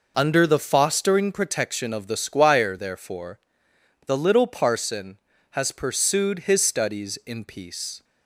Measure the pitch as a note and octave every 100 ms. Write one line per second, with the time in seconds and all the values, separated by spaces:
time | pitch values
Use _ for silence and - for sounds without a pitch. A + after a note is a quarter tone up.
0 | _ - D3 E3 E3+ D3 - C#3+ D3+ -
1 | G3 G3 G3+ F#3+ G3 - B2 - A#2+ A2
2 | G2 G#2+ - C#3 D3+ C#3 G#2+ F#2 G2 F2+
3 | - F#2 F2 G2+ _ _ _ _ _ _
4 | - C3+ E3+ A3+ B3 - B2+ A#2 - G#2
5 | F#2+ F#2+ _ _ _ - C3+ - C3+ -
6 | - G3 G3 F#3+ F3 G3 - - G#2+ G#2
7 | G2+ - - A#2 G#2 - F2 - - -
8 | _ _